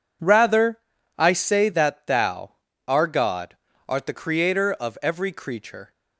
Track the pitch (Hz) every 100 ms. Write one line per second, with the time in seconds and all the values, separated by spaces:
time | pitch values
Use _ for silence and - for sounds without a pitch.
0 | _ _ 165 214 233 220 226 220 _ _
1 | _ - 170 180 - 202 208 165 151 -
2 | - 127 104 90 95 _ _ _ - 139
3 | 165 143 113 90 87 _ _ _ - 135
4 | 139 - - 160 175 185 202 190 120 107
5 | 147 165 190 - - 117 - 101 101 _
6 | _